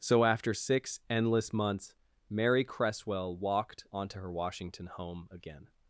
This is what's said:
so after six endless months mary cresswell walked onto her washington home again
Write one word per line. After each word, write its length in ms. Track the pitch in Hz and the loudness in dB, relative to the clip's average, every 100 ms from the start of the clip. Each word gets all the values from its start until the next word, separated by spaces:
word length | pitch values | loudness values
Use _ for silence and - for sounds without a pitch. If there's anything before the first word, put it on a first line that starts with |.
so 220 | - 120 | 6 6
after 300 | 113 113 - | 6 4 0
six 440 | 104 - 131 - - _ | -2 0 0 0 -12 _
endless 420 | 117 113 113 107 | 2 4 2 2
months 400 | 110 104 98 - _ _ _ _ | 0 0 -2 -6 _ _ _ _
mary 360 | 104 117 127 | 0 4 2
cresswell 760 | 131 - 113 107 - 98 92 87 | 0 0 0 0 -4 -2 -2 -4
walked 480 | 98 101 110 - - | 0 0 -2 -12 -8
onto 280 | 98 98 98 | -6 -6 -6
her 140 | 92 | -6
washington 560 | 85 87 - 90 - 87 | -4 -4 -4 -12 -10 -14
home 420 | - 87 87 87 | -10 -10 -10 -12
again 400 | 90 80 73 - _ | -16 -16 -16 -20 _